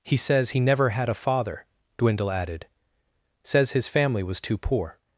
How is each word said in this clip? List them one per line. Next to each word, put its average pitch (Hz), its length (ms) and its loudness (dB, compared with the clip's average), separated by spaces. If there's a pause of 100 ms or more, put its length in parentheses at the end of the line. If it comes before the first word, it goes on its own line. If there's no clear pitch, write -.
"He - 140 0
says 131 340 0
he 135 100 -2
never 131 320 4
had 120 180 -2
a 107 60 -2
father," 120 500 -2 (320)
Dwindle 104 340 2
added. 85 360 -4 (760)
"Says 139 280 2
his 127 160 0
family 135 360 0
was 92 160 -4
too - 180 -2
poor." 95 420 -4 (200)